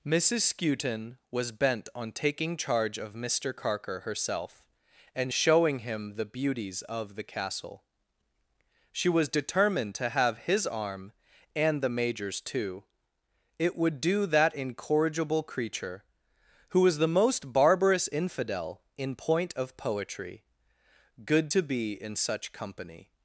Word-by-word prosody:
Missus 165 +9 +4
Skewton 125 -6 -2
was 125 -1 -2
bent 120 0 +1
on 115 -2 -7
taking 155 +6 -1
charge 110 -7 0
of 105 -1 -9
Mister 120 +1 -1
Carker - - -4
herself, - - -4 0.5
and 130 -1 -2
showing 160 0 +5
him 110 -3 -7
the 110 +1 -4
beauties 115 -5 -4
of 110 -3 -7
the - - -5
Castle. - - -6 1.1
She 180 - +1
was 165 -3 +4
determined 150 - +1
to 120 -2 -1
have 120 -1 +1
his 200 +4 +2
arm, 100 -1 -6 0.4
and 155 -1 +2
the 130 - +2
Major's 120 -5 -2
too. 95 -1 -5 0.7
It 170 +2 +1
would 165 -5 0
do 200 +6 +2
that 155 0 +5
incorrigible 155 +4 0
creature: 110 - -6 0.6
who 185 0 +4
was 180 -4 +6
the 160 +1 +4
most 185 - +3
barbarous 185 +7 +6
infidel 165 +4 -4 0.2
in 135 -1 -4
point 165 +8 0
of 130 0 -5
poetry: 100 -2 -6 0.8
good 155 +2 +3
to 190 - +5
be 120 - -3
in 105 +1 -9
such - - -1
company. 85 -5 -12
135 Hz, 135 wpm, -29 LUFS, 110-160 Hz, 1.1 s, was